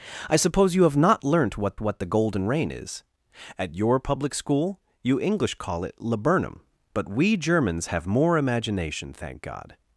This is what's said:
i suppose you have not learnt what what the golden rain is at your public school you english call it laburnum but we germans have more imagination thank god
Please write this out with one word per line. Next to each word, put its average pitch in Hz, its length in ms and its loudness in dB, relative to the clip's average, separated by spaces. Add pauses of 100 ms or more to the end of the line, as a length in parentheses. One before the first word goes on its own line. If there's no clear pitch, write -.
(260)
i 156 80 4
suppose 185 400 4
you 185 80 6
have 147 140 4
not 170 260 4
learnt 143 340 2
what 101 220 -2
what 104 200 -2
the 98 60 -4
golden 101 420 2
rain 123 240 0
is 64 320 -12 (560)
at 87 160 -6
your 113 240 2
public 139 360 -4
school 156 440 -2 (240)
you 127 160 2
english 180 360 0
call 87 280 -6
it - 160 -8
laburnum 113 640 -2 (320)
but - 160 -4
we 170 260 2
germans 143 520 0
have 82 200 -4
more 151 300 2
imagination 110 760 -2
thank - 280 -12
god - 340 -12 (220)